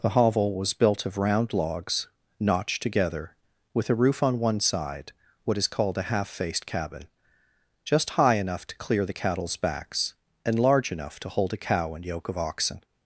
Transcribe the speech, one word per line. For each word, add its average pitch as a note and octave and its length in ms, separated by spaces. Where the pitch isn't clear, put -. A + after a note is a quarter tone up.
The A2 80
hovel G#2+ 460
was F#2+ 180
built G#2 320
of G2 140
round G#2 340
logs, E2 540
notched G2 420
together, E2+ 540
with - 160
a B2 80
roof C3 280
on B2+ 160
one A2 200
side, C#2+ 520
what G2+ 140
is G2 80
called G2+ 280
a F#2+ 140
half G2+ 180
faced - 380
cabin, D#2 400
just - 320
high C3 180
enough F#2 320
to - 100
clear G2+ 280
the - 140
cattle's F2 380
backs, - 580
and A2+ 140
large C3 340
enough D#2 280
to - 100
hold F#2+ 240
a G#2 100
cow E2+ 300
and E2 100
yoke E2+ 260
of F#2 80
oxen. - 460